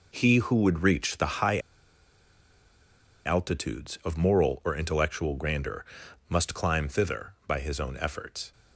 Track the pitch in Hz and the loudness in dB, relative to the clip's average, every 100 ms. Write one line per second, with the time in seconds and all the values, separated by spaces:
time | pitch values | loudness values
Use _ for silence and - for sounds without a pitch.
0 | _ - 123 120 104 117 101 82 95 85 | _ 0 4 4 4 4 4 4 2 2
1 | - - 73 - 104 101 - _ _ _ | -2 -4 -4 0 -2 -2 -6 _ _ _
2 | _ _ _ _ _ _ _ _ _ _ | _ _ _ _ _ _ _ _ _ _
3 | _ _ - 90 - - - 57 73 - | _ _ 0 0 0 -4 -4 -6 -10 -8
4 | 92 80 90 101 73 67 87 73 80 78 | -6 2 4 6 4 2 -4 -2 0 2
5 | 76 - 80 69 76 76 67 - - - | 0 0 -4 -2 -2 -2 -4 -8 -12 -20
6 | - - _ 85 - - 90 80 73 104 | -20 -20 _ -2 0 -2 -2 0 0 -2
7 | 98 55 - _ - 71 71 69 65 65 | -2 -4 -10 _ -6 -4 -4 -4 -6 -4
8 | 80 - - - - _ _ | -6 -8 -12 -14 -14 _ _